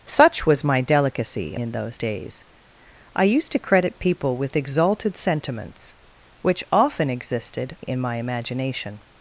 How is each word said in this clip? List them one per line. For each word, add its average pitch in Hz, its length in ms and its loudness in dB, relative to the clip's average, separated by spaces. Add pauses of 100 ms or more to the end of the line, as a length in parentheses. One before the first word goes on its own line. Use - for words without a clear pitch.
Such - 400 4
was 147 180 4
my 135 180 2
delicacy 127 800 0
in 117 120 -4
those 113 260 -6
days. - 480 -6 (720)
I 190 80 4
used 233 280 2
to 262 60 0
credit 180 400 2
people 147 380 0
with 135 180 -4
exalted 160 640 0
sentiments, - 800 -4 (460)
which 180 220 0 (100)
often 190 380 2
existed 123 720 -4
in 127 200 -4
my 120 160 -2
imagination. 120 840 -6 (180)